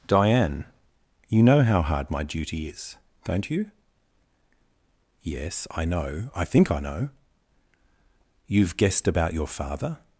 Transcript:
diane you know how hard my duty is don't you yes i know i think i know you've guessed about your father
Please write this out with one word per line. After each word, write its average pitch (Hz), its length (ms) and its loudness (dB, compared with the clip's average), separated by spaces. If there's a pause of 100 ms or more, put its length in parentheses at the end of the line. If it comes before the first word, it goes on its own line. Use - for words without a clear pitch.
diane 101 580 2 (640)
you 110 140 4
know 135 220 6
how 104 180 4
hard 73 280 -2
my 73 140 -4
duty 78 440 -6
is - 320 -14 (280)
don't 92 260 -4
you 208 200 -4 (1500)
yes 71 500 -8
i 82 140 -4
know 85 500 -4
i 87 100 -4
think - 260 4
i 73 80 0
know 73 300 -6 (1400)
you've 98 300 2
guessed 98 300 2
about 82 260 0
your 80 160 -4
father 76 520 -8 (200)